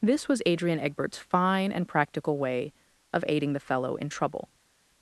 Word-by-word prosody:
This 255 Hz, +7 st, +3 dB
was 275 Hz, -5 st, +3 dB
Adrian 170 Hz, -1 st, +2 dB
Egbert's 145 Hz, 0 st, -3 dB
fine 190 Hz, +2 st, +3 dB
and 175 Hz, -4 st, -2 dB
practical 150 Hz, -1 st, 0 dB
way 130 Hz, -2 st, -2 dB, 0.4 s
of -, -, +1 dB
aiding 145 Hz, -1 st, +1 dB
the 140 Hz, -, -2 dB
fellow 130 Hz, -2 st, -1 dB
in 145 Hz, -, -6 dB
trouble. -, -, -4 dB
155 Hz, 165 wpm, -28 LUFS, 145-185 Hz, 0.4 s, This